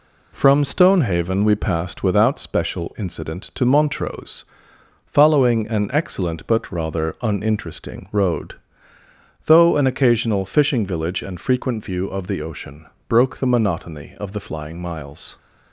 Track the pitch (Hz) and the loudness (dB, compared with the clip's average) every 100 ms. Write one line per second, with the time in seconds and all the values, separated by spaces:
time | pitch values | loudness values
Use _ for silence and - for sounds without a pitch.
0 | _ _ _ - 139 143 143 - 180 196 | _ _ _ 2 4 4 2 4 4 6
1 | 117 87 87 95 107 104 - 82 90 - | 2 0 0 2 2 2 2 0 -2 -2
2 | 95 101 117 139 - - 82 92 85 - | 0 4 2 0 -4 -2 -2 -4 -6 -6
3 | 95 - 82 85 - - 123 143 151 - | -6 -6 -6 -8 -10 0 2 4 2 -2
4 | - - - - - _ _ _ _ _ | -6 -6 -10 -14 -14 _ _ _ _ _
5 | _ - 156 151 123 117 110 110 101 147 | _ 4 4 6 4 2 0 -2 0 -2
6 | - - 87 80 - 113 - 87 80 82 | -2 -2 -2 -4 0 -2 0 -4 -2 -2
7 | 80 - 110 101 107 107 - - - - | -2 -2 -2 0 0 -2 -4 -10 -10 -10
8 | - 104 95 80 - - _ _ _ _ | -4 0 0 0 -6 -16 _ _ _ _
9 | _ _ _ _ - 160 170 156 135 127 | _ _ _ _ 4 6 6 4 0 2
10 | 131 117 117 101 95 - 143 127 95 85 | 2 4 2 -2 2 2 2 0 -2 -2
11 | 82 - 95 90 - 127 131 113 - 90 | -2 -4 -8 -6 -2 0 0 -6 -4 -4
12 | 95 98 92 90 78 76 76 71 - _ | -2 -4 -4 -4 -4 -8 -12 -14 -20 _
13 | _ 117 127 - 127 123 107 82 85 76 | _ 2 2 0 0 2 2 0 -6 -12
14 | 76 76 98 104 - 78 76 85 90 80 | -12 -10 -8 -8 -6 -8 -6 -6 -6 -6
15 | 71 76 - - _ _ _ | -8 -12 -16 -16 _ _ _